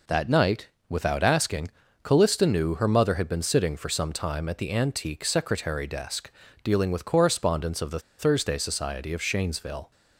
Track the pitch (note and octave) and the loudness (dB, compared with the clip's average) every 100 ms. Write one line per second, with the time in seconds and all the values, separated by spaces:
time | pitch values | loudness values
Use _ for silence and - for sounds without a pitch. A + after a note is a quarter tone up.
0 | - D#2+ D#2 D#3 F#2+ G#2+ - _ _ F2 | 0 -2 2 4 4 0 -6 _ _ -2
1 | D#2 C#2+ F#2+ D#3+ - E2 D#2+ _ _ _ | -2 2 2 2 0 -4 -8 _ _ _
2 | - C#3+ G#3 - F3+ F2+ D#2+ E2 A2 A2+ | 2 4 4 4 2 4 2 0 2 4
3 | A2+ F2 E2+ F2 - C#3+ F2 D2+ - - | 4 0 -2 -2 0 2 0 -4 -4 -2
4 | D#2+ - F2 D2+ D#2+ E2+ E2 G#2+ C#3 - | -4 -4 -4 -4 -4 -4 -2 0 -2 -2
5 | D#2+ D2+ - E3 - G#2 - D2+ C#2+ C#2+ | -8 -6 -2 -2 0 -4 -2 -4 -6 -8
6 | C#2 - - _ - _ - G2+ F#2+ F2 | -8 -10 -10 _ -20 _ 2 2 2 0
7 | - E3 E3+ - F#2 D#2+ E2 E2 D2 D#2+ | 0 4 4 2 0 0 -2 -4 -4 -6
8 | _ _ D3+ C#3+ - C#2+ - - C#2+ C#2 | _ _ 0 2 0 -4 -4 -4 -6 -6
9 | D2+ E2 - G2+ F#2 D#2+ - C2+ - _ | -6 -4 -2 -2 -2 -4 -8 -10 -12 _
10 | _ | _